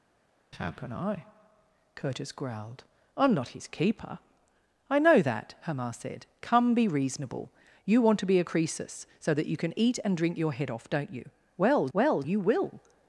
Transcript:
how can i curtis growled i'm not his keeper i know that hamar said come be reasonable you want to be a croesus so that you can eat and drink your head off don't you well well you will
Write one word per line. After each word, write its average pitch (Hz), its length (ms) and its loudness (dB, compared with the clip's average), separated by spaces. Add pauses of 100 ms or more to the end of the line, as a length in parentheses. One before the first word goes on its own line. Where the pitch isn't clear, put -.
(580)
how - 140 -6
can - 200 -12
i 175 320 -6 (720)
curtis 139 360 -6
growled 117 520 -10 (320)
i'm 262 180 4
not 131 160 -2
his - 180 -14
keeper - 500 -4 (720)
i 269 80 2
know 294 240 6
that 117 400 -2
hamar 123 320 -6
said - 320 -12 (160)
come 240 320 4
be 226 140 4
reasonable 139 640 -2 (360)
you 233 160 6
want 220 180 6
to 190 60 -2
be 185 140 6
a 170 40 2
croesus - 640 -2 (140)
so 160 140 0
that 147 120 0
you 160 100 -2
can 165 200 -4
eat 233 280 2
and 190 140 0
drink 170 200 -2
your 156 140 0
head 123 180 -4
off 113 200 -10
don't 147 200 -4
you - 200 -12 (280)
well 202 360 2
well 214 320 2
you 202 160 0
will 220 400 0 (280)